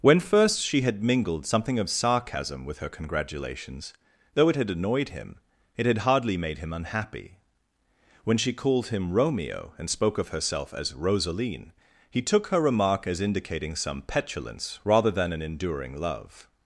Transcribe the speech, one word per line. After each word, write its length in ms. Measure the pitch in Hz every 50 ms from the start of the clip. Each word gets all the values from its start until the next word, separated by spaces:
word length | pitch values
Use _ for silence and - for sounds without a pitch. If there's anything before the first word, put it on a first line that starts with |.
When 180 | - 135 156 180
first 420 | 175 - - 208 214 208 - -
she 200 | - - - 139
had 220 | 127 127 107 101 107
mingled 420 | 120 127 127 104 90 82 78 -
something 320 | - - 110 110 - 127
of 100 | 113 101
sarcasm 760 | - - - - 120 123 123 120 - - 71 69 - 71 65 64
with 140 | 69 76 -
her 100 | 76 73
congratulations, 1040 | - - 82 73 80 76 76 69 78 71 67 65 65 - - - 65 69 - - - _ _ _ _ _ _ _ _
though 160 | 143 151 170
it 60 | 160
had 160 | 143 120 101
annoyed 380 | 92 85 90 101 120 139 143 -
him, 300 | 87 69 52 - - - _ _ _ _ _ _ _
it 80 | - 117
had 140 | 123 117 113
hardly 380 | - 131 135 135 120 113 95
made 200 | 87 85 80 78
him 160 | - - 80 82
unhappy. 640 | 85 85 - - 110 104 - - 60 50 - - _ _ _ _ _ _ _ _ _ _ _ _ _ _ _ _ _ _
When 140 | 113 113
she 140 | 113 - 127
called 360 | 123 - - 139 131 127 113
him 260 | - 113 98 92 87 87
Romeo 600 | 110 135 165 151 98 76 58 50 50 50 - -
and 140 | - 85 85
spoke 260 | - - 107 107 -
of 120 | - 90 -
herself 440 | - 78 - - - 73 69 - -
as 220 | - 76 - -
Rosaline, 760 | - 80 92 101 101 80 85 82 95 127 117 80 58 - - _ _ _ _ _ _ _ _
he 120 | - 123
took 260 | 127 - 208 208 208
her 120 | - 196 175
remark 460 | 156 143 123 107 98 95 98 95 -
as 160 | 95 90 85
indicating 540 | 101 101 101 95 - - 85 78 - 78 80
some 260 | - - 76 69 69
petulance 760 | - - - 147 - - - - 65 57 55 - - - - - _
rather 280 | 101 107 113 110 113
than 200 | 90 95 90 87
an 120 | 85 78 78
enduring 560 | 80 80 71 90 87 78 69 65 64 67 71
love. 500 | 82 85 73 55 - - - - - _ _ _ _